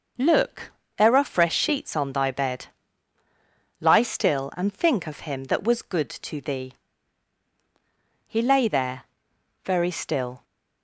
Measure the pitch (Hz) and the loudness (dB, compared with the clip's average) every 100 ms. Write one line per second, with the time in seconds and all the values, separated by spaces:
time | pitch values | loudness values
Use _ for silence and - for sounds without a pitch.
0 | _ - 277 262 - - - _ _ - | _ -2 2 4 2 -6 -20 _ _ 2
1 | 214 262 285 - 170 - - 285 - 156 | 4 4 2 0 0 0 -2 -4 -4 -4
2 | 139 135 135 131 135 127 - _ _ _ | -2 0 -2 0 -4 -4 -12 _ _ _
3 | _ _ _ _ _ _ _ _ 160 185 | _ _ _ _ _ _ _ _ 4 4
4 | 240 - 185 143 135 - 196 - 330 226 | 2 0 0 0 -4 -4 -4 0 0 0
5 | 156 147 - 135 135 185 220 240 - 180 | -4 -10 -6 -6 -2 -2 0 -2 0 -2
6 | 139 - - 151 135 135 131 _ _ _ | -2 -6 -10 -8 -4 -6 -6 _ _ _
7 | _ _ _ _ _ _ _ _ _ _ | _ _ _ _ _ _ _ _ _ _
8 | _ _ _ 226 240 269 226 143 127 131 | _ _ _ -2 2 2 2 0 -2 -8
9 | _ _ _ _ _ _ - 180 175 - | _ _ _ _ _ _ -2 0 0 -4
10 | - 143 123 127 _ _ _ _ | -4 -2 -2 -8 _ _ _ _